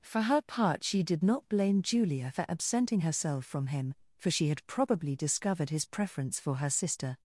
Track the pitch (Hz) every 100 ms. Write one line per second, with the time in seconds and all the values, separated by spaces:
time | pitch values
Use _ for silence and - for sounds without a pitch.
0 | - 220 220 294 - - 202 - - 196
1 | 170 165 185 262 _ 208 196 196 180 233
2 | 208 135 127 156 - 175 - 240 247 214
3 | 165 156 160 139 - 147 135 139 131 -
4 | - _ 180 - 147 147 - - 262 196
5 | 143 139 151 - 202 180 143 151 - -
6 | 202 - 131 - - 131 143 - 175 -
7 | 131 131 _ _